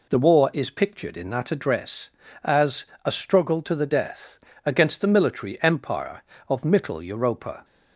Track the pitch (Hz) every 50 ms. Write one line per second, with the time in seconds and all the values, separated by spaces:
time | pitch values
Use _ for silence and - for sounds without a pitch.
0 | _ _ - 123 131 165 170 151 135 135 - 147 127 - _ - 208 202 - -
1 | - 85 - 85 90 92 113 123 - - 160 143 - 143 123 98 - - - -
2 | - - _ _ _ - - - - - 143 147 147 143 127 - - _ - _
3 | _ - - - - - - 185 165 - 160 165 156 - 175 143 151 139 147 135
4 | - - - - - - - _ _ _ _ - _ 151 131 - 156 156 - -
5 | - 202 208 208 170 123 - - - 98 101 - - 165 165 139 - - 107 73
6 | 69 65 73 - _ _ - - - _ 139 123 - 151 190 185 - - 95 80
7 | 87 90 101 113 123 123 113 - - 95 - - - _ _ _ _ _ _